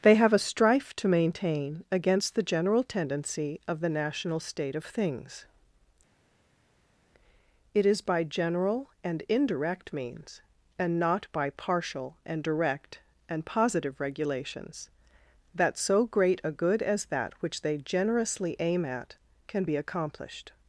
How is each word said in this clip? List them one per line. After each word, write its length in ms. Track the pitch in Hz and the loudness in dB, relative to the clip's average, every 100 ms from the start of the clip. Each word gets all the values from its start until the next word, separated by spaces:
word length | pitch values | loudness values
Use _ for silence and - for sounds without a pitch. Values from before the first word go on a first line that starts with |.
They 120 | 214 | 10
have 180 | 214 226 | 8 8
a 60 | 208 | 4
strife 560 | - - 220 269 - | 2 2 4 4 0
to 120 | - 196 | -2 2
maintain 760 | 170 165 - 180 151 139 156 - | 4 4 0 -2 -2 -4 -8 -4
against 420 | 185 180 190 - | 0 2 2 2
the 80 | - | -2
general 420 | 190 165 180 226 | 0 0 2 2
tendency 760 | 254 202 147 143 147 - 147 156 - | 0 -4 -2 -4 -4 -4 -4 -6 -6
of 140 | 156 | -4
the 80 | 170 | -2
national 500 | 151 151 - 175 160 | -2 -4 -4 -4 -4
state 360 | - - 139 | -6 -6 -4
of 80 | 147 | -4
things. 640 | - - 190 123 131 - - _ _ _ _ _ _ _ _ _ _ _ _ _ _ _ _ _ _ _ _ _ _ | -6 -4 -2 -4 -12 -18 -20 _ _ _ _ _ _ _ _ _ _ _ _ _ _ _ _ _ _ _ _ _ _
It 120 | 208 202 | 2 4
is 140 | 208 | 2
by 240 | - 170 | 0 0
general 680 | 160 185 170 175 190 233 277 _ | 0 -2 0 0 0 -2 -6 _
and 180 | 180 160 - | -6 -6 0
indirect 640 | 233 285 147 156 185 - | 2 2 0 -2 -4 -8
means, 500 | 147 120 120 - - _ _ _ - | -8 -8 -10 -16 -20 _ _ _ -4
and 180 | 180 170 | 0 2
not 300 | 170 170 - | 2 0 -2
by 160 | 160 139 | -4 -4
partial 680 | - - 175 - 139 131 - - | -4 -2 0 -2 -8 -10 -12 -8
and 160 | 160 | -4
direct 580 | 156 156 160 135 - - _ _ - | -2 2 0 0 -8 -20 _ _ -8
and 180 | 160 160 | -6 -2
positive 540 | 226 233 175 143 135 | 2 2 2 -2 -4
regulations, 920 | 143 143 147 135 135 - - - - _ _ _ _ _ _ | -6 -2 -4 -2 -6 -12 -14 -16 -18 _ _ _ _ _ _
that 240 | 175 170 - | 0 0 2
so 280 | - 202 233 | 2 2 4
great 340 | 208 185 180 156 | 4 4 2 -2
a 60 | |
good 300 | 147 170 220 | 0 0 2
as 240 | - 202 - | 0 -2 -2
that 280 | 139 113 - | -4 -4 -6
which 180 | 170 - | -6 -4
they 180 | 156 151 | -4 -4
generously 760 | 135 180 202 233 226 - 175 - | -2 0 2 0 -2 -4 -4 -2
aim 260 | 165 175 156 | 0 0 -2
at 320 | 127 - - _ _ - | -6 -10 -20 _ _ -6
can 180 | 208 | -4
be 120 | 185 147 | 0 -2
accomplished. 760 | 151 180 156 - - - - _ | -2 -4 -4 -6 -14 -14 -18 _